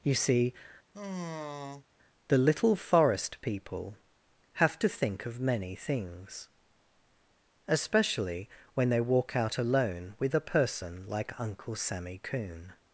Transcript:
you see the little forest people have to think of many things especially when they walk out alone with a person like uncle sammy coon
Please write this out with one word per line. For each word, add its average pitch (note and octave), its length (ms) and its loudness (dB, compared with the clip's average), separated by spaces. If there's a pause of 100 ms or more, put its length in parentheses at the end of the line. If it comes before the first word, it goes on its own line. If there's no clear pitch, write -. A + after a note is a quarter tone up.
you C#3 120 2
see B2 380 2 (1700)
the C#3 100 6
little D3+ 380 4
forest D3 680 4
people G2 540 -6 (580)
have - 260 0
to A3 80 2
think - 380 -2
of A#2+ 140 -8
many A2 360 0
things F#2+ 720 -6 (1200)
especially G2+ 760 0 (240)
when B2+ 160 4
they A#2+ 100 6
walk B2+ 360 2
out A2+ 200 0
alone A2 640 0
with C3+ 160 0
a D#3 60 2
person F#2+ 680 -2
like G#2+ 340 -6
uncle A2 360 -6
sammy F#2 440 -6
coon F#2 540 -8 (200)